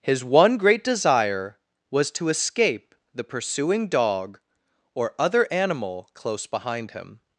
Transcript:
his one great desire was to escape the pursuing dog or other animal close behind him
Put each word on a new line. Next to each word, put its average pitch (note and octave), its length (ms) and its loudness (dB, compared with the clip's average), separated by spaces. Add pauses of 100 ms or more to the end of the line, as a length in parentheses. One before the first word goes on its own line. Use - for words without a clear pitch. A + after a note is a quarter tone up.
his C3 220 0
one E3 340 6
great G#3 260 2
desire A2 720 0 (340)
was C#3+ 200 0
to E3 180 -4
escape D#3 680 -2 (180)
the A#2+ 100 -8
pursuing F3+ 640 -4
dog G#2 520 -2 (540)
or A#2 240 -2
other F#3 340 2
animal C3 640 -4
close A2 320 -6
behind A#2 460 -6
him G2 280 -16 (200)